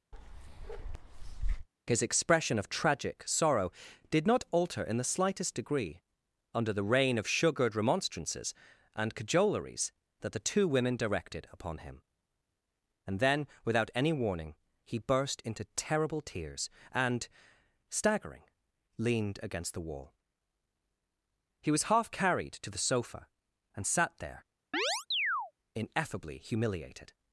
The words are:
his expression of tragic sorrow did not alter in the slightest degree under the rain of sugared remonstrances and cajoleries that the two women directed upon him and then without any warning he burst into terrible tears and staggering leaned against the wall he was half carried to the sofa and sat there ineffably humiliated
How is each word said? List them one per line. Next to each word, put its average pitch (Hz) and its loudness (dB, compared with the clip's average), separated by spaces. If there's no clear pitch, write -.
his 120 4
expression 147 4
of 98 -2
tragic - 0
sorrow 131 2
did 156 4
not 233 4
alter 170 2
in 110 0
the - -2
slightest 190 0
degree 110 -2
under 117 2
the 101 0
rain 127 6
of 104 0
sugared 131 2
remonstrances 107 -2
and 110 -2
cajoleries 110 0
that 107 -6
the 107 -6
two 202 4
women 123 2
directed 98 -4
upon 80 -8
him 67 -14
and 95 -4
then 143 4
without 113 2
any 147 2
warning 90 -2
he 120 -4
burst 135 0
into 110 -6
terrible 156 0
tears 78 -8
and 123 0
staggering 180 0
leaned 110 0
against 90 -6
the 87 -8
wall 69 -10
he 156 0
was 151 2
half 226 4
carried 127 0
to - -12
the 98 -4
sofa - 0
and 101 -6
sat - 0
there 71 -12
ineffably 101 -6
humiliated 95 -4